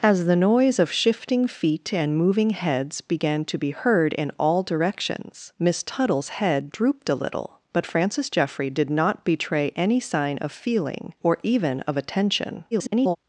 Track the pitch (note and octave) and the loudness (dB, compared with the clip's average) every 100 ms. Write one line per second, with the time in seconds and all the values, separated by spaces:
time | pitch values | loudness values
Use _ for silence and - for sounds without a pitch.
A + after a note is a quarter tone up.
0 | G#3+ F#3+ E3+ F3 F#3+ A#3+ C4 B3 E3 - | 4 4 4 4 4 4 4 4 0 2
1 | A3+ A3 - B3 B3 - D#3+ D#3 - G3 | 0 0 -2 0 0 0 0 0 -2 -2
2 | D3 D#3 F3 G3+ A3 F#3+ F3 C3 C#3 - | 0 2 2 2 0 0 0 0 -2 -8
3 | - E3 D#3 D3+ D3+ D#3 C#3+ C#3+ B3 G#3 | -6 -2 0 0 -2 -4 -4 -2 2 4
4 | D#3 - D3 - D3+ F3 F#3+ D#3+ F3 - | 2 0 -4 0 2 2 0 0 0 -2
5 | - - - - - _ E3+ E3+ - - | -8 -8 -10 -18 -20 _ 0 0 -6 -2
6 | B3+ C#3 - - G3 C#3+ C#3+ - A#3+ C#4 | 0 0 -2 -2 0 0 -2 -2 0 0
7 | - C3+ - - - _ _ E3+ F3 E3 | -2 -2 -2 -4 -8 _ _ -4 0 0
8 | F#3+ - C4+ - C#3 - C3+ C3+ C#3+ D3+ | 0 -2 -2 0 -2 -2 -4 -2 0 2
9 | E3+ - - D#3+ - D#3 D3 - F#3 B3 | 0 0 -2 -2 -2 -2 -2 0 0 0
10 | - E3 C#3+ C#3+ D3 - - A#3 C#3 - | 0 -2 -2 -2 -6 -6 -2 -2 -2 -6
11 | - - E3+ E3 G3+ B3 D#3+ C3 - C#3+ | -12 -2 0 0 0 0 0 -2 -2 -4
12 | - F#3+ G3+ - - - - A3 - A3+ | -2 -2 0 -2 -6 -10 -6 -4 -2 0
13 | B3+ E3+ | 0 0